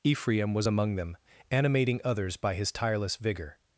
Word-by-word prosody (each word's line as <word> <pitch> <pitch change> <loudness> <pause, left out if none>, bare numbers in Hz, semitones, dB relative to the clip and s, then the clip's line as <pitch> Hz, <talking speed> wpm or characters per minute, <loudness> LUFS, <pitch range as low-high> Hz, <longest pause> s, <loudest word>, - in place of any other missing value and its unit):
Ephraim 110 -8 +2
was 105 +1 +2
among 105 -2 +2
them 85 -1 -6 0.3
animating 130 -2 +3
others 105 -7 -1
by 100 - -1
his 100 +1 -1
tireless 105 -4 -1
vigor. 95 -9 -5
105 Hz, 160 wpm, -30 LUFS, 100-120 Hz, 0.3 s, animating